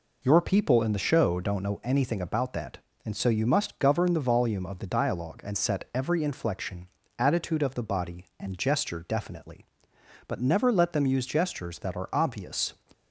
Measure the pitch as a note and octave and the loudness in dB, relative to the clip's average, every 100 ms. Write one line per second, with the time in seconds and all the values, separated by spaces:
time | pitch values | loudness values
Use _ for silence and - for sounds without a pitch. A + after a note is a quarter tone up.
0 | _ _ B2+ E3 - G3+ G#3 A#2+ A2+ G2+ | _ _ 4 4 6 2 4 4 4 0
1 | - E3 G#2+ F2+ F#2 G2+ G2 G2+ B2 C#3 | 2 4 4 2 0 -2 -2 -4 0 0
2 | B2+ G#2 F2+ A2 B2+ F2 D2 - _ _ | 0 -2 -2 -2 -2 -4 -8 -12 _ _
3 | - G#2 B2 A2 A2 F3+ - _ C3+ D3 | -8 0 2 2 2 2 0 _ 2 4
4 | F3+ E3 B2+ A#2+ A#2+ G2+ F2+ F#2+ F2+ A#2 | 2 2 2 2 2 -2 -4 -8 -4 -2
5 | C3+ F2 E2 - G2+ G2+ - G2 - C3 | 0 -2 -6 -10 -8 -4 -2 -4 -4 -6
6 | C#3+ F3 D3+ - A2 F#2+ - F2 F2+ _ | -2 0 0 -2 -4 -4 -8 -10 -14 _
7 | _ - C3 E3+ - D#3 C#3 - G#2+ G2 | _ 0 2 2 0 0 0 -2 -2 -2
8 | F2 F2 - _ G2 F#2 C3 C#3+ - E2+ | -2 -8 -14 _ -8 -4 0 0 -2 -8
9 | F2+ A2 - E2+ - E2 - _ _ _ | -4 -4 -4 -12 -12 -18 -20 _ _ _
10 | - - - A2+ B2+ F#3 B3 G3+ F3 D3+ | -20 -20 -10 -2 2 4 4 4 2 2
11 | C#3 C3 B2 D3+ F3+ - F2 F2 F#2+ F2 | 2 0 0 0 0 -4 -8 -6 -6 -6
12 | F#2 C#3+ D#3 G#2+ E2+ - - - _ _ | -4 0 0 -4 -8 -6 -6 -8 _ _
13 | _ | _